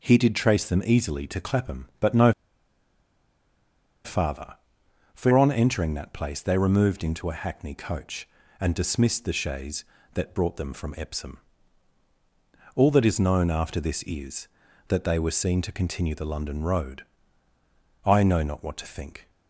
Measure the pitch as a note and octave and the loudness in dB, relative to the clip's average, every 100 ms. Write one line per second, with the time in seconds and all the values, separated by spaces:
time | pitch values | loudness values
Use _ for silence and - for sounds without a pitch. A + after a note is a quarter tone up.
0 | - A#2+ A#2+ A2 A2+ G#2 - F2 G#2+ A#2+ | 6 6 6 2 2 2 2 -2 4 2
1 | - D2 C#2+ - - C3 B2 C2 B1+ _ | 2 -6 -6 -8 -4 -4 -4 -10 -12 _
2 | G#2+ A#2 A#2+ - _ _ _ _ _ _ | 2 6 4 4 _ _ _ _ _ _
3 | _ _ _ _ _ _ _ _ _ _ | _ _ _ _ _ _ _ _ _ _
4 | - - D#2 D2 - - _ _ _ _ | -6 -2 -2 -4 -12 -20 _ _ _ _
5 | _ - B2+ B2+ C#3 B2+ B2 - E2 D2 | _ -2 4 6 4 4 0 2 -4 -4
6 | - - D2 D2 - F#2 F#2+ G2 G#2 F#2 | -10 -10 -8 -6 -2 2 4 4 2 2
7 | E2 D#2+ F2 D#2+ F#2 - D2+ C#2 - D#2+ | -4 -4 -6 -6 -8 -8 -12 -12 -8 -8
8 | - - - _ _ _ F#2 E2+ F2 - | -8 -16 -16 _ _ _ -2 -2 -2 2
9 | A#2 - - - D#2+ C#2 C#2 D2+ - _ | 2 0 -6 -4 -6 -8 -10 -12 -16 _
10 | _ - E2+ - F2 - C#2+ C2 D2+ C#2+ | _ -8 -6 -2 -2 -2 -10 -8 -10 -10
11 | D2+ - C#2 C2+ _ _ _ _ _ _ | -10 -10 -12 -16 _ _ _ _ _ _
12 | _ _ _ _ _ _ - - C#3+ C#3+ | _ _ _ _ _ _ -10 2 6 6
13 | A2+ - F#2 F#2 F2 D#2+ D#2 F2 D#2 - | 4 4 2 4 2 0 -2 -2 -4 -6
14 | - D2+ C2+ - - _ _ _ _ F#2 | -8 -10 -10 -14 -18 _ _ _ _ -2
15 | F2 E2+ D#2+ - F#2+ F2+ - - F2+ - | 0 0 0 -2 0 0 -2 -4 -4 -2
16 | E2 D2+ D2+ D2+ D2+ D2 D#2+ F#2 C#2 C2+ | -4 -4 -6 -6 -6 -4 -2 -2 -4 -12
17 | - _ _ _ _ _ _ _ _ _ | -20 _ _ _ _ _ _ _ _ _
18 | G2+ G2+ G2 F2 D2+ D2 D#2 - - - | 2 4 4 2 0 -6 -10 -12 -14 -14
19 | C#2+ - _ _ | -14 -16 _ _